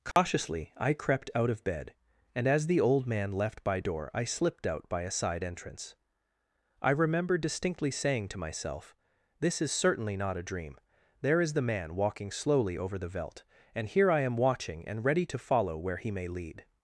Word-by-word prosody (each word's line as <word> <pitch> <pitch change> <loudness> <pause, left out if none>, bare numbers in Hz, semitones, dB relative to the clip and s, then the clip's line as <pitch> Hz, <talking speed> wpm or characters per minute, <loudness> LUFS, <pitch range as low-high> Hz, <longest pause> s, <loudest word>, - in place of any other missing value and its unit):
Cautiously 80 -1 +1
I 150 - +3
crept 135 -2 0
out 115 +1 +3
of 115 -1 -5
bed - - -4 0.4
and 125 +1 0
as 150 +3 +4
the 175 0 +5
old 135 +1 +5
man 105 -4 -1
left 105 +3 -2
by 95 -2 +1
door 80 -4 -4
I 120 - 0
slipped 170 +7 -1
out - - -3
by 90 -1 -2
a 90 +2 -6
side 85 -1 -1
entrance. 85 -1 -9 0.9
I 130 - +5
remember 165 +4 +3
distinctly 160 -1 -1
saying 130 -7 0
to 105 - -9
myself: 80 -3 -7 0.5
"This 170 +2 +2
is 155 -4 0
certainly 115 - +2
not 95 -2 -2
a 85 +2 -8
dream; 80 -8 -7 0.4
there 160 +6 +4
is 165 -3 +1
the 145 -5 +1
man 90 -7 -2
walking 100 0 -1
slowly 125 - +2
over 95 +3 -4
the 90 -2 -7
veldt 90 -1 -8 0.3
and 115 -1 -3
here 195 - +6
I 155 -4 +5
am 125 -3 0
watching 120 -10 +1
and 110 +2 -6
ready 165 +6 +4
to 135 - -5
follow 80 -8 +1
where 90 +2 -4
he 115 -3 -5
may 90 -2 -5
lead." 90 -2 -9
115 Hz, 195 wpm, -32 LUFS, 95-145 Hz, 0.9 s, here